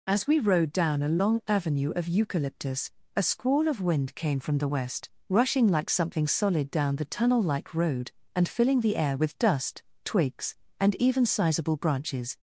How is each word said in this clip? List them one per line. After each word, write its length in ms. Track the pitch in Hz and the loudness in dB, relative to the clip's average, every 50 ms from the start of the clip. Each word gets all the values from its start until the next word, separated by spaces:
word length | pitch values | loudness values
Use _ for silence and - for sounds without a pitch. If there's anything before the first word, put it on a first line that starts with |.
| _ | _
As 180 | - 196 202 - | 0 -2 0 2
we 140 | 285 311 311 | 2 2 2
rode 340 | 220 208 190 175 165 151 - | 4 4 4 4 2 2 0
down 300 | 185 170 156 147 143 143 | 0 0 2 2 0 0
a 40 | |
long 340 | 147 160 175 196 214 226 226 _ | 0 2 2 2 2 0 0 _
avenue 440 | - 208 202 165 160 147 139 139 147 | 0 -2 0 0 0 0 0 0 -2
of 160 | - 180 165 | -2 -2 -2
eucalyptus, 840 | 170 170 202 220 _ - 165 143 135 - _ - 135 131 139 - - _ - - _ _ | 0 0 0 0 _ -2 -2 -2 -2 -6 _ -6 -6 -4 -4 -6 -10 _ -20 -20 _ _
a 60 | - | -4
squall 460 | 185 - - - - 254 269 294 311 | -2 -2 -4 -2 -2 0 0 2 2
of 140 | 320 277 196 | 0 -2 0
wind 340 | 185 175 165 143 135 131 _ | 0 0 2 2 0 -2 _
came 240 | - - 151 143 135 | -4 -2 -2 -2 -2
from 180 | - - 147 | -2 -2 -2
the 100 | 143 147 | 0 0
west, 440 | 139 147 135 127 127 - - - - _ - _ | -2 -2 -2 -4 -4 -8 -12 -14 -16 _ -20 _
rushing 400 | _ 185 214 254 254 - 277 240 | _ 0 0 0 0 0 2 2
like 220 | 208 175 156 156 - | 2 2 0 0 -2
something 360 | - - 165 165 - 160 151 | -2 -2 -2 -2 0 -2 0
solid 460 | 151 - - 214 202 180 156 143 139 | 0 0 0 0 0 0 0 -2 0
down 240 | - 156 147 143 143 | -2 0 0 0 0
the 80 | 139 151 | -2 -4
tunnel 380 | - - - 233 240 247 240 | -6 -4 -2 0 2 2 2
like 320 | 202 165 143 143 - - - | 2 0 0 -2 -4 -4 -2
road, 380 | 160 170 165 135 123 123 - _ - - - _ | -2 0 0 0 -2 -4 -8 _ -20 -20 -6 _
and 140 | 180 175 | 0 0
filling 320 | - - - 240 254 277 254 | 0 2 0 2 2 2 2
the 160 | 220 220 190 | 2 0 0
air 220 | 160 156 143 135 | 2 0 0 2
with 200 | 127 151 156 - | 0 -2 -2 0
dust, 460 | _ - 214 156 135 - - - - _ - - - _ | _ 2 2 2 2 -2 -8 -10 -14 _ -20 -20 -14 _
twigs, 500 | - - 202 151 131 - - - - - _ - - _ _ | -2 0 0 0 0 -2 -8 -12 -12 -12 _ -20 -20 _ _
and 160 | 202 202 - | 0 0 2
even 300 | - 240 262 240 262 247 | 2 0 2 2 2 0
sizable 500 | 220 - - 185 160 156 - 147 160 160 | 0 0 0 0 0 0 0 -2 -2 -2
branches. 600 | 151 - 165 139 131 156 - 139 127 123 123 - _ _ _ _ | -2 0 -2 -2 -2 -4 -6 -6 -6 -6 -8 -10 _ _ _ _